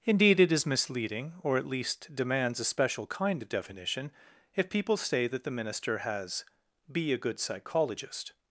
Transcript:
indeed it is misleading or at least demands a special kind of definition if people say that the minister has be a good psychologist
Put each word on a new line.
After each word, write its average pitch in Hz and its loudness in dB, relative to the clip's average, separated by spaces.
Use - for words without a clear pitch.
indeed 202 6
it 180 8
is 156 2
misleading 127 -2
or 135 2
at 143 0
least 131 -6
demands 127 0
a 117 -4
special 120 0
kind 190 -2
of 104 -10
definition 98 -4
if 185 0
people 208 0
say 123 0
that 123 -4
the - -4
minister 110 -4
has 101 -6
be 151 0
a 123 2
good 113 -2
psychologist - -4